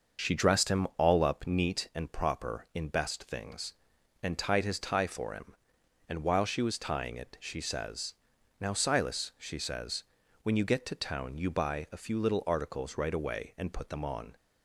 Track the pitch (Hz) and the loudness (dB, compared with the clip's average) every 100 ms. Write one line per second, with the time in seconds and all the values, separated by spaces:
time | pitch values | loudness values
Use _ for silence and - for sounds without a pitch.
0 | _ - - 87 95 95 - 95 95 - | _ -8 -2 4 6 6 4 2 2 4
1 | 80 87 78 80 - 90 87 95 - 82 | 6 8 6 2 0 2 2 0 -6 -6
2 | 82 - 78 71 62 57 - 87 78 80 | -6 0 0 0 -6 -8 -8 -6 -2 -2
3 | 73 - - 62 52 - - - _ _ | -2 -8 -8 -10 -10 -10 -12 -12 _ _
4 | _ _ 92 85 - 101 98 92 - 98 | _ _ -4 -4 2 2 2 -4 0 0
5 | 95 - 57 52 - - _ _ _ _ | 0 -4 -6 -8 -12 -20 _ _ _ _
6 | - 82 82 90 101 - 117 - - 73 | -8 -2 4 4 2 0 0 -2 -2 -2
7 | 62 60 - - - 82 - 65 53 55 | -2 -8 -12 -12 -10 -6 -4 -4 -4 -8
8 | - - _ _ _ _ 101 101 135 139 | -10 -12 _ _ _ _ -4 0 2 2
9 | 69 - - _ - 73 - 64 60 - | 2 -4 -8 _ -10 -6 -6 -6 -6 -8
10 | - _ _ _ 110 107 104 123 - - | -10 _ _ _ 2 2 4 0 0 -6
11 | - 69 64 71 90 85 76 73 78 92 | -4 -4 -4 -2 0 2 0 -2 -6 -12
12 | - 110 110 104 - 82 71 - 65 - | -4 0 2 2 2 0 0 -4 -4 -2
13 | 76 82 69 55 - - 90 - - 73 | 0 0 -2 -4 -8 -6 -4 -4 -6 -4
14 | 73 60 57 - _ _ | -4 -4 -8 -18 _ _